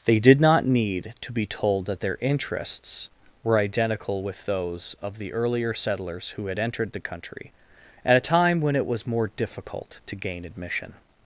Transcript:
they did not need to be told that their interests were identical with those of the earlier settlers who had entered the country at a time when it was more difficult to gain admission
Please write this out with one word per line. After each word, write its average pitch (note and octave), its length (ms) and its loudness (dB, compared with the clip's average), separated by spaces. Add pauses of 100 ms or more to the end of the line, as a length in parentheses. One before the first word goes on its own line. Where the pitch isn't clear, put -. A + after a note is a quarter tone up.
they A2+ 140 6
did C3 220 8
not D#3 240 6
need A2 560 0
to - 100 -12
be A2+ 140 0
told G2 400 0
that G2 160 -4
their G2 200 -2
interests - 880 -4 (340)
were A2+ 140 4
identical G#2 680 0
with G2 220 -8
those F2 560 -4
of G2+ 160 -8
the G#2 140 -8
earlier A#2 420 -2
settlers F#2 600 -4
who G#2 120 -6
had F#2+ 120 -4
entered A2+ 340 -4
the G2 60 -8
country - 540 -14 (500)
at B2 140 6
a B2+ 40 6
time F3 400 4
when D3 140 2
it C3+ 120 2
was A#2 180 -2
more A#2 320 0
difficult - 600 -8 (100)
to - 80 -8
gain F2+ 300 -8
admission - 480 -10 (320)